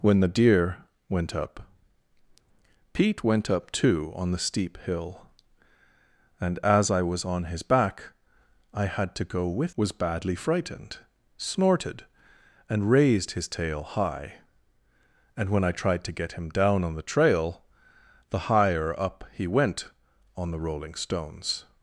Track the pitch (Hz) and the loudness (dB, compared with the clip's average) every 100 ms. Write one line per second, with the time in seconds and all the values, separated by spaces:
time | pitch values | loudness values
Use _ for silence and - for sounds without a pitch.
0 | 104 101 90 101 117 98 87 87 - _ | 6 6 4 6 6 6 2 -4 -16 _
1 | _ 92 85 82 73 - - _ _ _ | _ -4 -2 -6 -8 -12 -20 _ _ _
2 | _ _ _ _ _ _ _ _ _ - | _ _ _ _ _ _ _ _ _ 0
3 | 208 208 113 110 107 90 - - - 82 | 0 2 2 2 2 -2 -2 0 2 2
4 | 78 87 90 90 - - 90 - - 85 | -2 -4 -2 -2 -2 -4 -4 -6 -6 -6
5 | 85 - - _ _ _ _ _ _ _ | -6 -12 -20 _ _ _ _ _ _ _
6 | _ _ _ _ 90 87 101 104 98 92 | _ _ _ _ -4 -2 4 4 4 0
7 | 87 90 92 90 82 85 - 131 101 - | 0 -2 -4 -4 -4 -8 2 2 2 -2
8 | - _ _ _ _ _ _ 104 98 - | -20 _ _ _ _ _ _ -4 -2 -2
9 | 95 - 90 92 90 92 170 - 101 - | -4 -4 -4 -2 -2 -2 -4 -2 -2 -2
10 | 87 82 95 90 - 175 - - - - | -4 -2 -4 -4 -2 -2 -4 -14 -14 -18
11 | _ _ _ _ - - 190 180 - - | _ _ _ _ -6 2 2 2 -2 -10
12 | - _ _ _ _ _ _ 107 101 131 | -20 _ _ _ _ _ _ 0 6 6
13 | 143 107 - - - - 82 76 76 - | 6 4 0 -8 -8 -6 -4 -4 -6 -2
14 | 92 69 73 - _ _ _ _ _ _ | -2 -4 -12 -16 _ _ _ _ _ _
15 | _ _ _ - 95 101 90 87 101 90 | _ _ _ -6 0 2 0 0 -2 -2
16 | - 82 85 - 82 95 98 98 87 80 | -4 -8 -8 -8 -6 0 2 2 0 -6
17 | - - 156 87 82 - _ _ _ _ | -4 2 2 2 -2 -6 _ _ _ _
18 | _ _ _ 95 - 110 101 85 80 - | _ _ _ -6 2 4 4 2 -2 -4
19 | 95 - - - 87 113 127 - - _ | -6 -6 -18 -6 -2 0 0 -2 -12 _
20 | _ _ _ - 87 80 80 76 76 - | _ _ _ -8 -6 -4 -4 -6 -8 -12
21 | - 90 78 85 - - - _ | -6 -4 -6 -10 -8 -8 -12 _